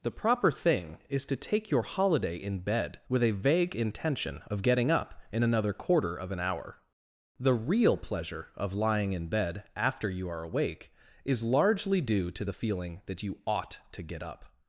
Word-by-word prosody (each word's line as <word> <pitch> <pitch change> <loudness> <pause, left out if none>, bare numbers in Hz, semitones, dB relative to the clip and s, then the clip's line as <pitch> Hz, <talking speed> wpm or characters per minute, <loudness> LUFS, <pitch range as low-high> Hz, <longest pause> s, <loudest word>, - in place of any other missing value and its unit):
The - - -1
proper 245 +2 +3
thing 90 - 0
is 140 -1 -1
to 135 - 0
take 210 - -1
your - - +3
holiday 175 - +1
in 100 +2 -5
bed 105 +6 -2
with 125 -1 +2
a 115 -2 +5
vague 160 - +2
intention 115 +6 -2
of 105 -2 -4
getting 125 +4 +4
up 165 - 0
in 115 +1 +1
another 110 -3 +3
quarter 145 - +1
of 95 +2 -7
an 95 - -4
hour. 90 -1 -3 0.6
The 130 +1 +4
real 170 - +4
pleasure - - -6
of 100 -2 -4
lying 105 -1 +1
in 85 -3 -4
bed 105 0 -2
after 105 - 0
you 90 -1 -5
are 85 -1 -6
awake 80 - -3 0.3
is 130 -4 +2
largely 195 - +4
due 100 - 0
to 105 - -5
the 100 -1 -3
feeling 90 -3 -4
that 95 +1 -6
you 100 -2 -6
ought - - -2
to - - -9
get - - -9
up. - - -12
110 Hz, 190 wpm, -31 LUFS, 95-140 Hz, 0.6 s, a